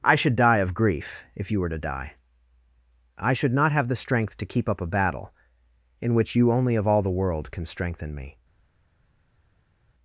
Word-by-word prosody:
I - - +7
should 150 -4 +3
die 120 -2 +6
of 95 -2 0
grief 110 -1 -2
if 105 +1 -8
you 105 - 0
were 90 -2 -2
to 80 - -6
die; 65 -4 -7 1.1
I 125 +6 +1
should 130 0 +1
not 150 +4 +4
have 145 -4 +1
the 130 - -1
strength 110 -4 0
to - - -7
keep 120 - -3
up 105 -3 -2
a 90 - -4
battle 95 0 -1 0.7
in 120 0 0
which 115 0 +2
you 120 0 +5
only 125 0 +2
of 105 -1 -1
all 105 -1 +4
the 95 - -1
world 90 -5 -3
can 85 - -8
strengthen 85 -3 -5
me." 70 0 -14
105 Hz, 190 wpm, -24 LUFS, 90-120 Hz, 1.1 s, I